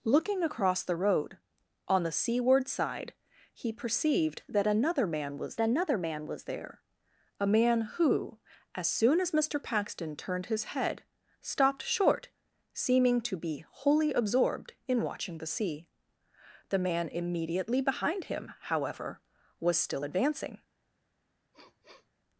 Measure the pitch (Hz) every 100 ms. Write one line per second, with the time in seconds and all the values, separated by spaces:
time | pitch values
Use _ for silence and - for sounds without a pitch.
0 | 220 285 330 392 330 - 190 185 - 170
1 | 202 175 - - _ _ _ _ - 190
2 | 165 - - 240 240 262 262 - 143 123
3 | - _ _ _ _ - 226 220 233 -
4 | 302 208 156 - - 208 202 208 285 311
5 | 190 156 143 143 143 - 226 269 370 214
6 | 170 151 151 151 - 135 165 - _ _
7 | _ _ _ _ 196 220 240 233 220 -
8 | 320 156 - - _ - _ - 170 -
9 | 226 330 359 311 294 294 - 220 202 -
10 | 160 147 - 185 180 214 - 285 175 -
11 | _ _ _ _ - - 269 277 - -
12 | 381 - - _ _ _ _ - - 254
13 | 247 247 233 165 165 147 - - 285 302
14 | 302 - 208 247 214 - - - - 254
15 | 156 - - 165 160 - 202 151 - _
16 | _ _ _ _ - - _ 190 180 170
17 | 170 175 175 175 165 175 185 262 269 -
18 | 190 403 - - 143 - - 160 135 -
19 | 151 - _ _ _ _ 170 170 - 139
20 | 147 180 269 - - - _ _ _ _
21 | _ _ _ _ _ - - _ - -
22 | _ _ _